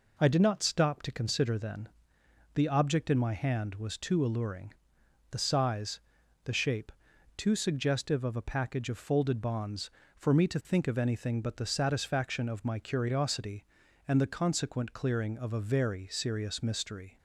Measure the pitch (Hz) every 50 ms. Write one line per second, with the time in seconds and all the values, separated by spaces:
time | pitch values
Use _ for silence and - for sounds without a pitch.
0 | _ _ _ - 156 139 127 165 196 214 196 - - - - - 160 143 147 -
1 | - - - - 117 113 - - 143 113 113 107 107 107 104 104 110 - _ -
2 | _ _ _ _ _ _ _ _ _ _ _ - 143 151 139 139 151 143 156 156
3 | - - 143 123 123 117 107 - - 135 127 113 107 104 98 101 110 107 - -
4 | - - 185 170 139 120 113 117 117 107 95 90 95 107 - _ _ _ _ _
5 | _ _ _ _ _ _ - 120 - - 151 139 131 127 110 104 104 - - -
6 | _ _ _ _ _ _ _ _ _ - 120 - - 143 123 107 107 - - _
7 | _ _ _ _ _ - _ - - 202 220 - - 190 156 131 - 143 139 127
8 | - - 156 131 127 123 113 120 - - - 139 131 - - 135 123 - 117 -
9 | - - 147 143 143 135 131 113 107 120 117 110 107 101 104 104 - - _ -
10 | - _ _ _ - 151 143 156 180 180 - 151 - - 185 180 - 135 117 127
11 | 120 123 117 - - 123 117 117 110 120 - - 120 - - - 143 139 139 131
12 | - - - 135 127 - - - 120 117 117 104 - 120 113 107 _ - - 127
13 | 120 120 127 135 147 131 - - 98 104 101 104 _ _ _ _ _ _ _ _
14 | _ - 135 135 135 131 - - 170 175 160 - - - - 127 120 113 _ -
15 | - 131 120 117 110 107 110 123 127 113 113 113 101 104 135 135 131 113 98 92
16 | 95 90 - - - 123 110 107 107 104 - - - 117 107 - - - 110 95
17 | 92 95 - _